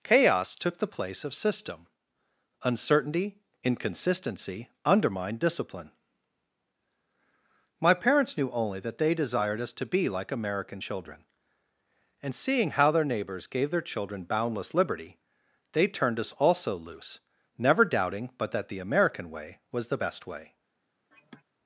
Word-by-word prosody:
Chaos 90 0 +6
took 175 0 -3
the 210 +1 -3
place 95 0 -5
of 145 -3 -6
system; 205 - -1 0.8
uncertainty, 150 - +1 0.3
inconsistency 125 - -2 0.2
undermined 110 - +2
discipline. 170 +3 -2 1.9
My 170 +2 +7
parents 255 +9 +3
knew 140 -4 -1
only 110 -5 -3
that 115 +4 -7
they 155 +1 +3
desired 110 -8 -1
us 120 - -4
to - - -5
be 185 0 +1
like 95 +4 -5
American 100 -5 -4
children; 95 -2 -9 1.0
and 140 - -4
seeing 255 - +2
how 145 +1 +5
their 160 -1 +3
neighbors 100 - -4
gave 140 +4 -1
their 175 -1 +1
children 100 -7 -6
boundless 110 +4 -2
liberty, 170 - 0 0.5
they - - +4
turned 120 -3 0
us 110 - -3
also 175 0 +3
loose, 85 -1 -11 0.4
never - - +7
doubting 100 +7 -2
but - - -3
that - - -3
the 100 - -8
American 95 0 +1
way - - -12
was 120 -1 -4
the - - -2
best - - -4
way. - - -12
125 Hz, 135 wpm, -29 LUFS, -, 1.9 s, My